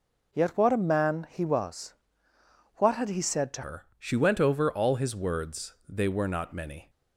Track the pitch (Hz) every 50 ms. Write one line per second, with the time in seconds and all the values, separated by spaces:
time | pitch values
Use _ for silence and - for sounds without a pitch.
0 | _ _ _ _ _ _ _ 147 165 180 - - 208 240 254 233 190 160 160 151
1 | 151 156 151 165 165 - - - 175 156 151 123 98 87 - - - - _ _
2 | _ _ _ _ _ _ _ _ _ _ _ _ _ _ _ - 196 220 226 226
3 | 254 208 185 185 165 - - 151 139 131 - 139 127 - - - _ _ _ _
4 | - - 120 117 139 190 214 196 156 139 139 143 151 151 - 101 107 123 135 120
5 | 139 127 110 98 92 92 85 82 80 80 80 - - - _ _ _ - 95 101
6 | 101 98 95 101 101 95 90 85 85 - - 87 80 76 71 76 - _ _ _
7 | _ _ _